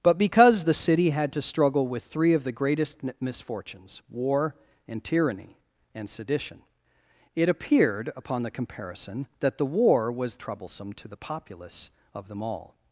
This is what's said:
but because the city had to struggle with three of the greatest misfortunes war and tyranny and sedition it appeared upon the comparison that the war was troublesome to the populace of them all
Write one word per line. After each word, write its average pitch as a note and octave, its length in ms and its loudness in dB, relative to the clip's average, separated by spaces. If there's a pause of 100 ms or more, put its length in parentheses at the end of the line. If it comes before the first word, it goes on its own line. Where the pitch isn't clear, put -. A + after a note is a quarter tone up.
but E3+ 140 6
because G#3+ 460 6
the D#3+ 100 4
city E3 380 4
had D3 220 -2
to D3+ 80 -2
struggle C#3 460 2
with B2 160 -6
three E3 300 2
of D3 100 2
the B2+ 80 -4
greatest D3 500 -2 (180)
misfortunes G#2 880 -10
war C#3 460 -2 (320)
and A2+ 160 -10
tyranny B2 540 -2 (360)
and G#2+ 160 -8
sedition C3 520 -6 (720)
it E3 120 2
appeared C#3 680 2
upon B2 280 -6
the A#2 80 -6
comparison G#2+ 760 -8 (120)
that C3+ 180 0
the D3 80 0
war C#3+ 460 4
was A#2+ 280 -6
troublesome G2+ 540 -10
to - 140 -16
the G#2 100 -14
populace - 760 -12 (240)
of G2+ 140 -12
them G#2 120 -8
all G#2+ 340 -8 (160)